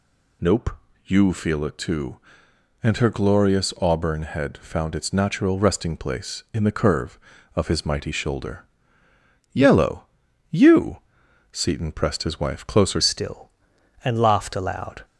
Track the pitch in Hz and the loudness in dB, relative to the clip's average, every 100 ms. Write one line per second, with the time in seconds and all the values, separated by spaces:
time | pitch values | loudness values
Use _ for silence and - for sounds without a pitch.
0 | _ _ _ _ 85 113 - - _ _ | _ _ _ _ 0 0 0 -12 _ _
1 | - 95 98 85 85 76 76 - - 80 | 0 2 2 2 -4 -4 -4 -8 -6 -4
2 | 65 - _ _ _ _ _ _ 113 101 | -4 -10 _ _ _ _ _ _ -2 2
3 | 120 - 101 101 101 98 92 - 90 82 | 0 2 2 4 4 2 -2 -2 0 0
4 | 82 78 78 80 71 - - 85 80 78 | -2 -4 -6 -6 -8 -10 -8 -6 -4 -6
5 | - 95 98 - 98 95 101 - 85 78 | -4 -2 -2 -2 -2 2 0 0 -6 -6
6 | - 64 - - _ 110 104 - 110 73 | -6 -8 -10 -16 _ 0 0 2 2 2
7 | 60 - - - _ - - 82 - 73 | -2 -14 -20 -20 _ -6 -2 -2 -2 -6
8 | 73 - 76 69 58 - _ _ _ _ | -4 -6 -6 -6 -8 -12 _ _ _ _
9 | _ _ _ _ _ - 135 143 65 - | _ _ _ _ _ 2 6 6 2 -4
10 | _ _ _ _ _ 156 294 330 - - | _ _ _ _ _ 4 6 6 2 -12
11 | _ _ _ _ _ - - 69 78 - | _ _ _ _ _ -6 -4 -2 -4 -2
12 | 78 - 82 - 69 73 - 110 95 85 | -4 -2 -6 -4 -6 -6 0 2 4 2
13 | - - - - - _ _ _ _ _ | -2 -2 -8 -10 -20 _ _ _ _ _
14 | 131 113 113 101 - 98 92 90 92 - | -4 2 4 4 0 -6 -6 -6 -10 -14
15 | - | -20